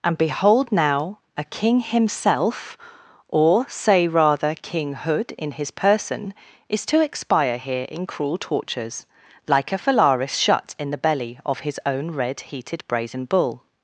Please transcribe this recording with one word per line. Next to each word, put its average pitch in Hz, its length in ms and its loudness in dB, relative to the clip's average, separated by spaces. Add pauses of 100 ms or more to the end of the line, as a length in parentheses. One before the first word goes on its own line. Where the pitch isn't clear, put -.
And 170 140 0
behold 208 540 2
now 156 480 0 (180)
a 156 60 -6
King 233 360 0
himself, 214 960 0 (500)
or 165 400 4
say 180 400 2
rather 156 460 2
King 151 400 -6
hood 156 380 -2
in 151 200 -6
his 147 180 -6
person, - 640 0 (360)
is - 160 -2
to 320 160 4
expire 151 560 0
here 127 320 -4
in 175 160 -6
cruel 151 320 -4
tortures, - 680 -6 (400)
like 139 260 0
a 190 60 -2
Phalaris 143 600 2
shut - 420 0
in 143 100 -4
the 143 140 -4
belly 127 400 -2
of 135 160 -2
his - 240 -6
own 139 280 -2
red 135 300 -4
heated - 460 -10
Brazen 123 380 -4
Bull! 131 360 0 (220)